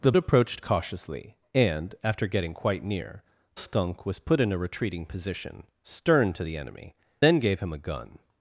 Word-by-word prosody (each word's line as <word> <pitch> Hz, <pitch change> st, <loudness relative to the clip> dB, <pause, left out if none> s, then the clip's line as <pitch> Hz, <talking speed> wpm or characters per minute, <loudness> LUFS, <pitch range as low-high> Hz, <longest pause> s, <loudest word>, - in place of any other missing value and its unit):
The 135 Hz, -, +6 dB
approached 130 Hz, -9 st, +4 dB
cautiously, -, -, -4 dB, 0.2 s
and, 90 Hz, -9 st, +3 dB
after 110 Hz, -1 st, 0 dB
getting 95 Hz, -5 st, -2 dB
quite 95 Hz, 0 st, -1 dB
near, 100 Hz, -3 st, -6 dB, 0.3 s
Skunk 90 Hz, 0 st, -2 dB
was 100 Hz, 0 st, -4 dB
put 160 Hz, -4 st, +3 dB
in 110 Hz, -5 st, +3 dB
a 95 Hz, -, -1 dB
retreating 90 Hz, -1 st, -4 dB
position, 95 Hz, +1 st, -8 dB, 0.2 s
stern 135 Hz, -, +3 dB
to 85 Hz, -, -7 dB
the 80 Hz, -2 st, -5 dB
enemy, 65 Hz, -5 st, -13 dB, 0.3 s
then 160 Hz, +3 st, +9 dB
gave 105 Hz, -7 st, +1 dB
him 90 Hz, -5 st, -5 dB
a 75 Hz, -, -8 dB
gun. 70 Hz, -, -9 dB
95 Hz, 170 wpm, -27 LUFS, 85-115 Hz, 0.3 s, then